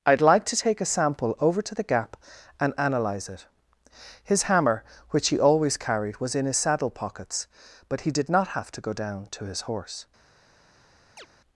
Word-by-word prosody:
I'd 140 +1 +6
like 160 +7 +7
to 235 - -1
take 220 -3 +1
a - - -1
sample 145 -8 0
over 165 +7 +3
to 220 +1 -9
the 225 - -3
Gap 120 - -1 0.4
and 140 -1 +1
analyze 115 -9 -1
it." 95 -5 -15 0.8
His 200 -1 +3
hammer, 140 - +3 0.3
which 150 -1 +3
he - - +1
always 145 0 +5
carried 105 -3 -3
was 125 -1 -3
in 135 -1 -1
his 135 -1 +2
saddle 150 +2 +2
pockets, - - -7 0.4
but 135 - -4
he 155 - -2
did 145 +1 -1
not 185 +2 +3
have - - -6
to - - -11
go 110 - -5
down 105 -2 -7
to 105 - -9
his 95 -3 -6
horse. - - -8
140 Hz, 180 wpm, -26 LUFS, 110-160 Hz, 0.8 s, like